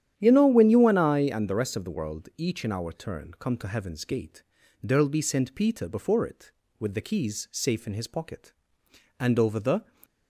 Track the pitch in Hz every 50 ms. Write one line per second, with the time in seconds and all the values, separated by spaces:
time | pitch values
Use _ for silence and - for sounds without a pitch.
0 | _ _ _ _ 202 226 254 277 285 277 247 233 220 220 226 240 240 226 202 185
1 | 165 151 147 143 143 139 - 110 107 98 95 107 131 - - 110 90 92 78 78
2 | 78 78 78 78 82 - _ - 165 180 175 - - 113 101 92 87 82 80 -
3 | - - 90 78 73 76 85 _ - 131 123 117 - 101 104 117 95 90 80 78
4 | - - 139 123 82 - _ - _ _ _ _ _ _ _ _ - 101 131 143
5 | 151 139 147 156 143 - - 135 127 - _ - 208 226 226 - - 85 - -
6 | - - 208 233 104 - - _ - _ _ _ _ _ _ _ 107 104 95 107
7 | - - 220 208 143 104 104 - - _ - - - 139 117 110 - 113 98 107
8 | 120 - - 165 160 - - _ _ - _ _ _ _ _ _ _ _ _ _
9 | _ _ _ _ 123 123 120 117 113 110 104 110 101 127 156 220 - _ _ _
10 | - _ _ _ _